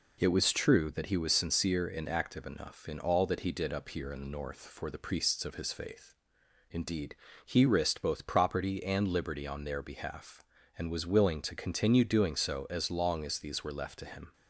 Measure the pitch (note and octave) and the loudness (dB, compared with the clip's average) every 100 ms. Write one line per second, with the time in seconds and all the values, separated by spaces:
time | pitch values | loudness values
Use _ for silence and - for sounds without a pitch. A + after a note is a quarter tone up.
0 | _ - F#2 F#2 - - - A2 D#2 D2 | _ 0 2 4 2 2 6 6 4 -4
1 | - F#2 D#2+ - E2+ - G2 F2+ F2 D#2+ | -2 0 2 0 0 0 2 2 0 -4
2 | D2+ E2 - - - C#2+ D2+ - - D2+ | -2 -2 -2 -8 -10 -10 -12 -12 -10 -4
3 | E2+ F2 F#2 F2 F2+ D#2 D2+ D2 - D#2+ | 2 4 4 0 -2 -2 -4 -4 -6 -8
4 | C2+ C#2 C#2 C#2+ C2+ - - - D#2+ - | -6 -6 -6 -6 -8 -10 -18 -8 -8 -8
5 | - F2 - - - - - - - - | -4 0 0 -2 -6 -6 -8 -8 -10 -12
6 | - _ _ _ _ _ _ E2+ E2 E2 | -20 _ _ _ _ _ _ -6 -4 -4
7 | C#2+ - - - - B2+ C3 F#2+ D2+ - | -6 -12 -20 -20 2 6 6 6 4 0
8 | F2 D2+ - F#2 F2+ F#2+ F#2+ F#2+ F#2+ G2 | -2 -2 2 4 4 2 -2 -2 0 0
9 | G2 F2 D#2+ D2 C#2+ C#2+ C#2+ C#2+ C#2+ D2 | 2 0 0 -4 -6 -6 -4 -4 -6 -8
10 | C#2 - - - _ _ _ - E2+ E2 | -8 -8 -16 -20 _ _ _ -6 -4 -4
11 | E2 G#2 G2 D#2 - - F#2 - A2 B2 | 4 6 6 2 -6 -6 -6 0 6 6
12 | A#2 A2 F2+ D2 - C#2 C#2 E2+ - F2 | 6 4 4 0 -2 -4 -4 -4 -2 0
13 | F2 E2 D2 - D#2 C#2 D#2 D2 C#2+ - | 0 0 -4 -6 -6 -6 -6 -6 -8 -10
14 | - - D2 _ | -14 -12 -16 _